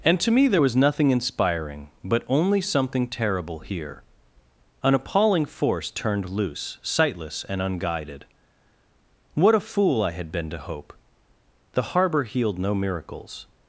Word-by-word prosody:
And 170 +3 +5
to 230 - +3
me 265 +4 +6
there 190 - +4
was 130 -3 +2
nothing 145 +2 +4
inspiring 85 - -1
but 115 +5 0
only 185 +9 +3
something 130 -9 0
terrible 95 -9 -3
here, 80 -5 -8 0.8
an 135 +1 +4
appalling 195 - +3
force - - -2
turned 100 -3 -3
loose, 95 -6 -4
sightless - - -1
and 95 -1 -4
unguided. 85 -6 -4 1.1
What 200 +9 +6
a 220 - +5
fool 200 - +1
I 85 - 0
had 80 -1 -9
been 85 -3 -4
to - - -6
hope. 75 - -10 0.8
The - - +2
harbor 175 -6 +3
healed 110 -4 -2
no 100 +3 -1
miracles. 95 -4 -6
115 Hz, 145 wpm, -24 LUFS, -, 1.1 s, me